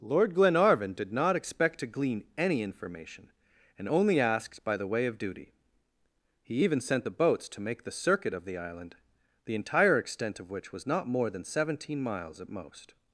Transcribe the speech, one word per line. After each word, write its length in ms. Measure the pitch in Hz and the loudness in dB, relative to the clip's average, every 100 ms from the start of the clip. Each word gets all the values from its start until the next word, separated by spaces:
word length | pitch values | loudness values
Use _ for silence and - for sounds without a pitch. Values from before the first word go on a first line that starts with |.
Lord 300 | 110 151 214 | 2 2 4
Glenarvan 600 | 170 190 165 208 143 98 | 6 6 8 6 6 2
did 200 | 90 98 | -4 -4
not 220 | 117 170 | 0 0
expect 440 | 185 - - 165 - | 0 -4 0 0 0
to 60 | |
glean 380 | 120 131 139 110 - | -8 -2 -2 -2 -6
any 280 | - 185 139 | -2 0 0
information, 680 | 104 - 92 85 80 - - _ _ _ _ - | -2 -6 -10 -10 -14 -18 -20 _ _ _ _ -10
and 100 | |
only 360 | 98 160 208 160 | 0 2 4 4
asked 420 | 117 113 - - | 4 2 -4 -8
by 140 | - 101 | -4 -2
the 100 | 98 | 0
way 200 | 113 123 | 0 -2
of 120 | 107 | -4
duty. 320 | 101 87 69 _ _ _ _ _ _ _ _ _ | -8 -8 -16 _ _ _ _ _ _ _ _ _
He 240 | _ 117 | _ 0
even 180 | 185 143 | 2 2
sent 260 | - 131 | 0 -2
the 60 | 113 | -2
boats 360 | 95 165 117 - | 2 2 2 -4
to 120 | - | -8
make 240 | 104 117 | -8 -8
the 80 | - | -10
circuit 400 | - - 190 113 | -4 0 2 0
of 120 | 92 | -6
the 120 | 92 90 | -8 -8
island, 400 | 87 85 87 - _ _ _ _ | -8 -12 -14 -18 _ _ _ _
the 100 | - | -6
entire 420 | 110 - 156 196 135 | -6 0 4 4 4
extent 440 | - - 113 98 | 0 -6 -6 -6
of 100 | 90 | -8
which 220 | 98 - | -10 -8
was 120 | 95 | -10
not 220 | - 170 123 | -4 -2 0
more 240 | 127 113 | 0 0
than 140 | 92 | -2
seventeen 560 | - 151 156 147 - 147 | -6 -2 -2 -4 -6 -4
miles 400 | 127 98 82 - | -4 -4 -8 -12
at 80 | 113 | -12
most. 460 | 101 73 - - _ _ | -12 -12 -18 -20 _ _